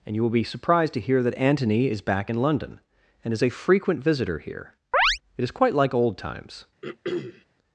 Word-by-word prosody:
And 105 - -7
you 110 - -1
will 120 - +1
be 120 -1 +2
surprised 160 +7 +1
to - - -3
hear 130 -1 +1
that 120 -1 -1
Antony 130 -3 +2
is 110 -5 -4
back 100 +2 -2
in 115 0 -2
London... 140 -2 -1 0.5
and 115 - -3
is 110 - -3
a 125 - +5
frequent 185 +5 +1
visitor 115 - -1
here. - - -14 0.6
It 125 - -3
is 125 - -3
quite 260 -2 +2
like 140 -2 +2
old 120 -4 +1
times..." - - -12
125 Hz, 195 wpm, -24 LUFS, 115-145 Hz, 0.6 s, a